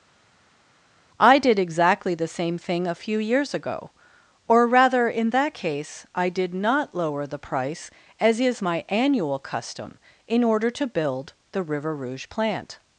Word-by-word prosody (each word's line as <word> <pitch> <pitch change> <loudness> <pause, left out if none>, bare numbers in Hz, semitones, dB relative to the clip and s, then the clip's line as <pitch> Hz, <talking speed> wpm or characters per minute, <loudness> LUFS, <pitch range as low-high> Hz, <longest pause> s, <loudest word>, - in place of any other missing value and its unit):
I 265 +3 +9
did 245 -7 +3
exactly 180 +2 +2
the 165 0 -3
same 170 +1 -4
thing 175 0 -3
a 170 - -3
few 215 +5 -4
years 255 +6 0
ago - - -7 0.6
or 235 +1 +7
rather, 250 -1 +5
in 225 0 -1
that 275 +5 +1
case 155 - -7
I 180 0 0
did 185 0 -3
not 235 +10 0
lower 150 -5 -3
the 145 +1 -9
price 140 +2 -6 0.3
as 225 +2 +3
is 250 -3 0
my 170 -3 -2
annual 200 - +1
custom, - - -9 0.3
in 230 +2 +2
order 225 0 +2
to 285 +4 -4
build 150 - -4 0.2
the 195 -2 -2
River 155 -1 -5
Rouge 130 -2 -9
plant. 220 -1 -4
190 Hz, 155 wpm, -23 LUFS, 165-235 Hz, 0.6 s, I